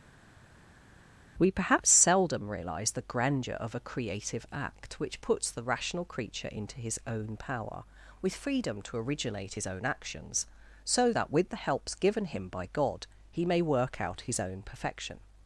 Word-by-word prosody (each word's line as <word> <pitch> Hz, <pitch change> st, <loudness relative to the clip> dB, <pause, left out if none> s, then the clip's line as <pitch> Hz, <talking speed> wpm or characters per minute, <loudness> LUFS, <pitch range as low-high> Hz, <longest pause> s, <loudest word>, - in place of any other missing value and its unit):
We 180 Hz, +3 st, +6 dB
perhaps 255 Hz, -, +5 dB
seldom 175 Hz, -, +9 dB
realise 100 Hz, +2 st, -2 dB
the 125 Hz, -, -7 dB
grandeur 125 Hz, -1 st, 0 dB
of 115 Hz, 0 st, -7 dB
a -, -, -3 dB
creative 110 Hz, -5 st, -6 dB
act -, -, -8 dB
which -, -, -6 dB
puts -, -, +1 dB
the 120 Hz, -, -9 dB
rational 130 Hz, +8 st, -2 dB
creature 125 Hz, -, -7 dB
into 105 Hz, +5 st, -9 dB
his 115 Hz, -4 st, -4 dB
own 110 Hz, -1 st, -6 dB
power, -, -, -7 dB, 0.4 s
with 190 Hz, -, 0 dB
freedom 255 Hz, -, -2 dB
to 120 Hz, -, -8 dB
originate 115 Hz, -6 st, -4 dB
his 105 Hz, -2 st, -4 dB
own 95 Hz, -1 st, -7 dB
actions, -, -, -2 dB, 0.4 s
so 245 Hz, -1 st, +5 dB
that 230 Hz, -, 0 dB
with 170 Hz, +7 st, +3 dB
the 230 Hz, -, -7 dB
helps -, -, -2 dB
given 200 Hz, +2 st, +2 dB
him 95 Hz, -, -8 dB
by 90 Hz, 0 st, -7 dB
God -, -, 0 dB, 0.2 s
he 170 Hz, +1 st, -2 dB
may 175 Hz, -1 st, +4 dB
work 135 Hz, -5 st, +1 dB
out 90 Hz, +2 st, -5 dB
his 125 Hz, -, -1 dB
own 95 Hz, +1 st, -6 dB
perfection. 100 Hz, -, -8 dB
120 Hz, 165 wpm, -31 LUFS, 105-175 Hz, 0.4 s, seldom